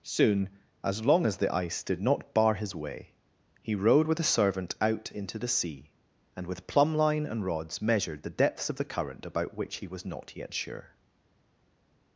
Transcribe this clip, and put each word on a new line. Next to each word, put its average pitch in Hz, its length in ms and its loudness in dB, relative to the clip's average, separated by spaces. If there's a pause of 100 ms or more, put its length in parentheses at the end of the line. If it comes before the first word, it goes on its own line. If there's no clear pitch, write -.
Soon, 101 480 2 (340)
as 104 220 -2
long 151 220 4
as 101 120 0
the - 160 2
ice 87 300 -2
did 87 160 -2
not 127 340 0
bar 110 200 6
his 101 200 -4
way, 73 420 -8 (460)
he 110 140 0
rowed 127 320 6
with 160 140 0
a 160 40 -2
servant 95 560 2
out 110 320 0
into 101 280 -8
the 120 80 -4
sea 76 480 -6 (400)
and 90 100 -6
with 90 220 -6
plumb 151 280 4
line 151 300 2
and 113 180 -4
rods 80 380 -4
measured 95 440 0
the 85 60 -6
depths - 400 0
of 139 60 -4
the 147 80 -4
current 71 420 -4
about 85 300 -4
which - 220 -6
he 95 100 -10
was 90 180 -10
not - 300 -8
yet - 180 -10
sure. - 420 -10 (1200)